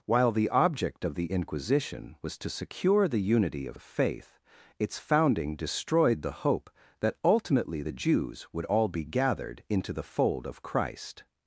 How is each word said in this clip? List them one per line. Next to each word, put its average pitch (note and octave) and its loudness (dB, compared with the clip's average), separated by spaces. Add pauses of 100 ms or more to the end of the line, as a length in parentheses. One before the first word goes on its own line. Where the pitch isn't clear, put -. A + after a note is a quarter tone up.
While A#2+ 4
the G#2+ 2
object C3 0
of D#2 0
the F2 0
Inquisition D#2+ -2
was - -6
to - -6
secure G3 0
the B2 2
unity F#2 2
of A#1+ -10
of - -18
faith, - -4 (400)
its - -2
founding G#2+ 2
destroyed A#2+ 0
the D2 -4
hope G2+ -2 (300)
that A2 -2
ultimately C3+ 2
the C#2+ -4
Jews C#2 -2
would E2 -4
all G#2+ 2
be E2 -4
gathered D2+ -2
into G2 0
the - -4
fold D#2+ 0
of - -10
Christ. - -6 (220)